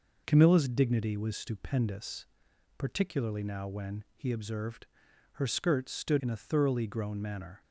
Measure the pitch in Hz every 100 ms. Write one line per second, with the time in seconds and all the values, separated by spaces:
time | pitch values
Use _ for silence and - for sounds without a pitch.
0 | _ _ - 151 165 180 135 120 131 117
1 | 110 104 107 104 - 107 - 131 113 95
2 | - - - _ _ _ _ _ 135 -
3 | 185 143 113 104 101 101 98 101 98 101
4 | - _ 127 117 107 110 110 113 - _
5 | _ _ _ - 135 - 180 135 131 -
6 | - 147 123 113 - 151 143 123 110 113
7 | 104 104 104 101 87 92 _